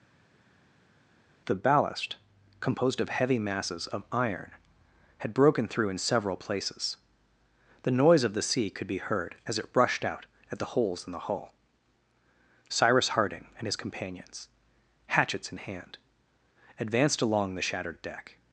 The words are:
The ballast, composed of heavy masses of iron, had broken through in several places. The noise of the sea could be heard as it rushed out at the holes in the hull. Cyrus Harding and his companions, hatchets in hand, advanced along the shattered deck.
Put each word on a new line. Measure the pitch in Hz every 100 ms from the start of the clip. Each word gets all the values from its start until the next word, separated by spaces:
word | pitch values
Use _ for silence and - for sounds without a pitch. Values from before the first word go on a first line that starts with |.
| _ _ _ _ _ _ _ _ _ _ _ _ _ _ -
The |
ballast, | 95 131 143 104 - - - _ _ _ _
composed | - - 127 120
of | 98
heavy | - 127 123
masses | 104 98 92 85 -
of | 104 -
iron, | 117 120 90 - - _ _ _ _ _ _
had | 113
broken | 107 143 147 110
through | - 104
in | 92
several | - 120 101 90
places. | - 101 - - - - _ _ _ _ _ _ _ _
The | -
noise | 127 143 170
of | 120
the | 101
sea | - - 98
could | - 98
be | 95
heard | - 104 85 - -
as | 110
it | -
rushed | 127 120 - 104
out | 82 - _ _
at | 110
the | 104
holes | 131 107 90 -
in |
the | 85 -
hull. | 95 - _ _ _ _ _ _ _ _ _ _ _ _
Cyrus | - 120 127 -
Harding | - 98 82 - -
and | 107
his | -
companions, | 101 - 95 90 - - - _ _ _ _ _ -
hatchets | - 131 98 -
in | 95
hand, | - 92 - - _ _ _ _ _ _ - -
advanced | 113 117 143 -
along | 117 107 98 92
the |
shattered | - 92 87 78
deck. | 82 - - _ _